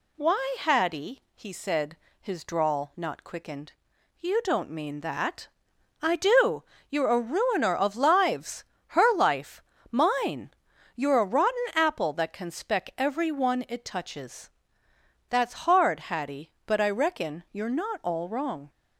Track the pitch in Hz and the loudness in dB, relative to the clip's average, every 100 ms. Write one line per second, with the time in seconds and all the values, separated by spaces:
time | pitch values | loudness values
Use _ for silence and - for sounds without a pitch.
0 | _ - 302 427 539 508 311 269 180 156 | _ -2 0 2 -2 -2 2 2 2 -2
1 | 156 269 _ _ 208 175 - 160 147 - | -10 -12 _ _ -14 -10 -2 -2 -2 -8
2 | _ _ - 175 - 170 156 143 147 - | _ _ -8 -8 -4 0 0 0 -6 -8
3 | 170 - - 165 - 143 151 _ _ _ | -8 -8 -10 -10 -8 -12 -12 _ _ _
4 | _ _ 349 427 466 233 143 160 151 147 | _ _ -2 0 2 0 -2 -6 -6 -6
5 | 160 143 220 - - _ _ _ _ _ | -6 -4 -4 -6 -20 _ _ _ _ _
6 | 320 349 392 494 311 147 _ _ _ 294 | -2 2 6 6 6 0 _ _ _ 0
7 | 254 240 226 302 508 403 214 175 202 208 | 2 2 0 0 2 2 0 2 0 2
8 | 285 370 349 147 - - _ _ _ 320 | 4 4 4 0 -6 -14 _ _ _ 4
9 | 466 392 180 139 - - _ _ - 240 | 4 6 2 2 -6 -20 _ _ -4 2
10 | 339 539 466 135 110 _ _ _ _ - | 2 2 -2 -4 -10 _ _ _ _ -4
11 | 277 269 190 247 403 508 480 320 320 302 | 2 4 4 2 2 0 -2 0 0 0
12 | 165 156 165 - 175 - - 196 - - | -4 -2 -4 -4 -10 -10 -2 -2 -2 -2
13 | 277 277 330 285 254 254 - 240 - 185 | -2 0 -4 0 0 0 -4 -10 -6 -8
14 | 170 147 127 - - _ _ _ _ _ | -8 -12 -12 -16 -20 _ _ _ _ _
15 | _ _ _ 247 240 - - 370 269 156 | _ _ _ -2 -2 -2 4 6 6 0
16 | - 165 143 139 160 _ - 214 208 202 | -4 -6 -4 -10 -14 _ -4 0 2 2
17 | 320 - 160 160 - 202 220 262 427 427 | 0 0 -6 -6 -10 -6 -2 -2 -4 -4
18 | 175 165 175 226 285 156 143 _ _ | -4 -4 -4 -4 -4 -6 -12 _ _